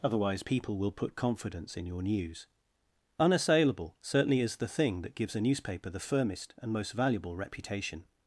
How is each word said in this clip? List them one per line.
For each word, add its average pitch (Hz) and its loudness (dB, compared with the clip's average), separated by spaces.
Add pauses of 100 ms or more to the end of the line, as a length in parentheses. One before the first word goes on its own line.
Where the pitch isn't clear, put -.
Otherwise, 101 2
people 117 -2
will 101 0
put - -4
confidence 104 -4
in 87 -6
your 90 -4
news. 92 -2 (720)
Unassailable 156 4
certainly 139 2
is 113 0
the 113 -2
thing 101 0
that - -10
gives 110 -4
a 107 0
newspaper 110 0
the 92 -8
firmest 117 -2
and 113 -6
most 107 -2
valuable 107 0
reputation." 98 -6 (200)